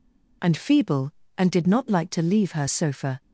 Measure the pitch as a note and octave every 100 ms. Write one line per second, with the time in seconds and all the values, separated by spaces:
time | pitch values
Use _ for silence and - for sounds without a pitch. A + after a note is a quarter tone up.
0 | _ _ _ _ F3 D#3 - D4 G#3 C#3+
1 | C3+ - - - F#3 F3+ E3+ A3+ - F#3
2 | E3+ - E3 G#3+ F#3+ D#3 C#3 - D#3+ C3+
3 | C#3 C3 _